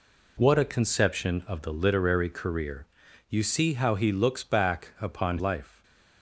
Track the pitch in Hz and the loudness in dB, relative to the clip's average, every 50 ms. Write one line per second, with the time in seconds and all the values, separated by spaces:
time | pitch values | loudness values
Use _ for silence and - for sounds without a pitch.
0 | _ _ _ _ _ _ _ - 117 135 147 147 139 - - 123 113 - - - | _ _ _ _ _ _ _ 4 4 4 6 4 2 0 0 -2 -2 0 2 2
1 | 107 92 - - - 92 87 90 - - 95 82 - 80 78 80 87 101 98 98 | 2 2 2 -2 -4 -2 -2 -2 -4 -6 -8 -8 -6 -6 -4 0 2 2 2 4
2 | 92 90 90 90 87 87 - - - 95 85 82 78 73 71 69 71 _ _ _ | 2 2 2 2 0 -2 -6 -6 -6 -4 -4 -4 -6 -6 -10 -12 -16 _ _ _
3 | - - - - _ _ - 107 107 - - - 160 165 147 120 131 120 107 95 | -20 -20 -20 -20 _ _ -4 -2 -2 -2 0 0 0 0 0 0 0 0 2 2
4 | 113 107 98 95 107 127 127 - - _ - 107 98 92 85 - - - - - | 2 0 2 2 2 0 0 -2 -4 _ 0 2 2 0 -2 -4 -10 -20 -12 -8
5 | 110 92 - - 95 90 87 85 92 98 92 73 67 - - _ _ _ _ _ | -8 -8 -4 -2 -2 -2 0 0 -2 -2 -2 -4 -8 -16 -20 _ _ _ _ _
6 | _ _ _ _ | _ _ _ _